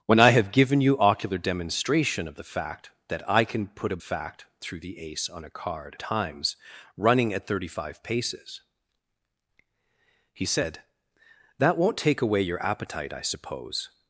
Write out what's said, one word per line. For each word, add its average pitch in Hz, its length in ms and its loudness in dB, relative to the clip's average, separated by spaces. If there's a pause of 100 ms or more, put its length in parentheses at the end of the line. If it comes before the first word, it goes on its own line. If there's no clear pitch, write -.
"When 113 140 6
I 120 120 10
have 110 200 4
given 135 300 4
you 135 160 6
ocular 98 400 4
demonstration 90 880 -2
of 73 80 -12
the 82 80 -14
fact - 480 -8 (180)
that - 200 -6
I 110 160 6
can 107 220 -4
put - 240 -6
a 92 80 -4
fact - 480 -10 (140)
through 85 200 -10
the 87 180 -12
ace 78 300 -8
on 85 160 -12
a 73 40 -16
card 76 480 -10
times 85 580 -4 (420)
running 113 360 4
at 95 140 -6
thirty 95 200 -2
five 76 360 -10
paces," - 580 -6 (1700)
he 92 100 -4
said, 82 380 -4 (760)
"that 160 220 2
won't 196 180 0
take 147 240 0
away 104 220 2
your 87 200 -4
appetite, 76 480 -6
I 67 120 -12
suppose? - 680 -10 (200)